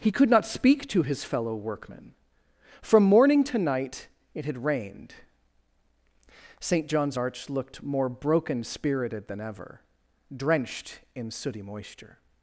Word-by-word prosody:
He 215 - +2
could 255 +5 +4
not 225 -2 +6
speak 275 +5 +3
to 190 -10 +2
his 140 -2 -4
fellow 115 -1 -4
workmen. 110 -1 -11 0.7
From 220 -2 +6
morning 265 +9 +7
to 260 -4 -3
night 135 -6 -3 0.3
it 150 - -9
had 140 -3 -6
rained. 120 -10 -4 1.5
Saint 160 -3 -1
John's 145 -4 -1
Arch 125 +2 -5
looked 135 -1 -7
more 135 -2 -2
broken 140 0 -1
spirited 120 -4 -4
than 100 +1 -9
ever, 105 -5 -12 0.5
drenched 135 -1 -2
in 115 -3 -9
sooty 110 -2 -7
moisture. 105 +1 -15
135 Hz, 135 wpm, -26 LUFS, 120-170 Hz, 1.5 s, morning